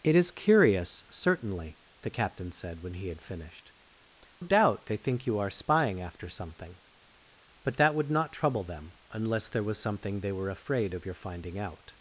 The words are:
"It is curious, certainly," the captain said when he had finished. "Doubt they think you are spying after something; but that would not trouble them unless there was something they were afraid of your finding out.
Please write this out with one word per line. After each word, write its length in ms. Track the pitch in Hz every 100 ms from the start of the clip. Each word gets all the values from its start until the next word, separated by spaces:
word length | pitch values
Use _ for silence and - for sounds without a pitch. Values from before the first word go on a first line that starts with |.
"It 120 | 156
is 160 | 160 175
curious, 720 | - - 214 143 95 87 - -
certainly," 680 | - 180 180 113 92 80 - - -
the 80 | 120
captain 420 | - 101 - 90
said 280 | - 90 85
when 160 | 90
he 140 | 90 95
had 120 | 80
finished. 500 | - 90 80 - - - - - - - - -
"Doubt 460 | 175 202 185 98
they 140 | - 107
think 280 | - 123 123
you 120 | 107
are 120 | 98
spying 480 | - - 156 135 92
after 300 | 90 - 90
something; 480 | - 85 80 85 92 - - - - - - - -
but 140 | - 131
that 160 | 151
would 160 | 151 143
not 240 | 151 160
trouble 300 | - 151 120
them 280 | 87 80 78 - -
unless 360 | 110 110 110 -
there 160 | 117
was 140 | 104 104
something 420 | 113 101 98 101
they 120 | 98
were 180 | 95 95
afraid 420 | 92 - 135 101
of 140 | 90 95
your 80 |
finding 440 | 87 98 87 85 92
out. 320 | 101 78 - -